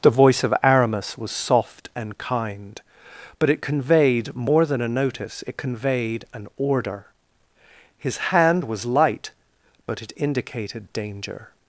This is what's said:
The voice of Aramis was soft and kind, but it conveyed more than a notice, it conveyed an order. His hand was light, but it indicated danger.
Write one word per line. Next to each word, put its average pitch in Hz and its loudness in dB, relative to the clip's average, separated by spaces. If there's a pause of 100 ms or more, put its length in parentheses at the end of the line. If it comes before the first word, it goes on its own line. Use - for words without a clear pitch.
The 147 8
voice 131 6
of 117 0 (120)
Aramis 120 2
was 110 -8
soft - -2
and 107 -8
kind, 104 -6 (560)
but 127 2
it 156 0
conveyed 139 2
more 143 2
than 139 -2
a 117 -2
notice, 120 -4
it - -10
conveyed 120 -4
an 104 -12 (100)
order. 120 -2 (960)
His 131 -4
hand 170 2
was 110 -6
light, 127 0 (540)
but 110 -6
it 110 -16
indicated 117 -4
danger. 101 -8 (180)